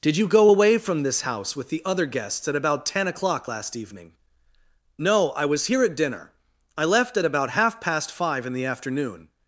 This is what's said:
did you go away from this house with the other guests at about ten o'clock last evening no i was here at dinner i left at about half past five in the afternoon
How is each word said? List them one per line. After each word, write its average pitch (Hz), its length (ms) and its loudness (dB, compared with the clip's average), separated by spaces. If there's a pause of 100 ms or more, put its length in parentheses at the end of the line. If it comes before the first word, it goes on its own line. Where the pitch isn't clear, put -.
did 151 160 2
you 208 100 2
go 208 220 8
away 208 300 6
from 180 260 -2
this 135 200 -2
house 113 340 -6
with 135 120 -8
the 160 160 -6
other 185 200 0
guests 120 420 -6
at 143 80 -2
about 143 300 0
ten 196 240 -2
o'clock 175 400 -4
last 110 280 -8
evening 95 380 -14 (880)
no 180 320 2
i 147 160 -2
was 147 200 0
here 254 200 2
at 170 120 0
dinner 127 360 -4 (440)
i 151 80 -2
left 233 320 2
at - 80 0
about 139 260 0
half 214 300 0
past 156 300 -2
five 147 340 -4
in 127 100 -6
the 127 120 -4
afternoon 127 640 -6 (200)